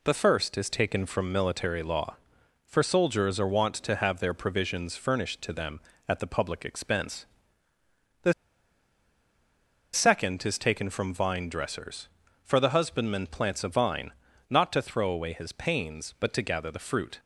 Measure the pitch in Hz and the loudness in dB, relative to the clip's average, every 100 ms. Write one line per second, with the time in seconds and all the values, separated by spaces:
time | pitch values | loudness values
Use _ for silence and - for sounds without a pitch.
0 | - 143 214 120 - - 98 - 110 101 | 0 4 4 4 2 -2 -2 0 2 2
1 | 95 - 92 98 92 87 90 85 80 80 | 0 -2 0 2 2 0 -2 -2 -2 -2
2 | - - _ _ _ _ _ - 143 190 | -2 -10 _ _ _ _ _ 0 4 4
3 | 175 110 98 95 95 101 107 - - 107 | 4 2 0 2 2 4 2 0 -4 0
4 | 98 92 90 85 98 92 90 90 87 - | 0 0 -2 0 -2 0 -2 -4 -6 -4
5 | - 131 85 - - 82 78 78 - _ | -2 0 -2 -6 -8 -6 -6 -8 -16 _
6 | - 95 90 - 90 85 - - - 104 | -4 -2 0 0 0 -4 -8 -10 -2 -2
7 | 82 - - _ _ _ _ _ _ _ | -2 -8 -16 _ _ _ _ _ _ _
8 | _ _ 175 170 _ _ _ _ _ _ | _ _ 0 0 _ _ _ _ _ _
9 | _ _ _ _ _ _ _ _ _ - | _ _ _ _ _ _ _ _ _ 4
10 | 233 208 95 92 107 - 120 107 98 - | 4 4 0 0 -2 0 0 2 -2 -2
11 | 95 90 95 90 87 82 73 - - - | -4 0 0 0 -4 -4 -6 -6 -10 -14
12 | - _ _ _ - 131 127 160 165 - | -16 _ _ _ 2 4 4 2 0 -2
13 | 113 101 92 - 107 92 95 123 117 73 | 0 -2 -4 -2 -2 -2 -2 2 2 0
14 | 67 - _ _ _ 139 170 143 - - | -8 -16 _ _ _ 2 4 0 0 0
15 | 98 87 82 82 80 - - 160 80 78 | 0 0 -4 -6 -10 -6 -2 -2 -4 -8
16 | - - 117 - 95 85 80 78 - 120 | -12 -4 -2 -2 -2 -2 -4 -10 -4 -4
17 | 82 - | -4 -10